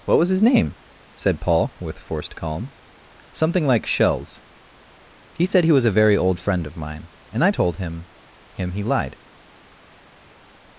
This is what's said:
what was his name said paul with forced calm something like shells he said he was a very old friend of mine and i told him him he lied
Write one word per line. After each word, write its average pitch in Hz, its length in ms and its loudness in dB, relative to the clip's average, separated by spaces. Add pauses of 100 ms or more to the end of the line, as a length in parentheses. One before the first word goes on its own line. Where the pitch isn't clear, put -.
what 107 120 2
was 175 120 2
his 185 120 0
name 170 360 2 (360)
said 87 260 -2
paul 87 400 0
with 82 200 -8
forced - 360 -8
calm 85 380 -6 (580)
something 165 360 0
like 120 180 2
shells 78 560 -2 (880)
he 170 140 0
said 180 220 2
he 160 100 4
was 123 100 4
a 104 140 2
very 107 180 6
old 87 220 2
friend 90 300 -2
of 80 80 -12
mine 78 320 -8 (240)
and 120 100 -2
i 190 80 4
told 90 300 0
him 82 280 -6 (460)
him 90 200 -4
he 101 120 -4
lied 110 320 -2 (1600)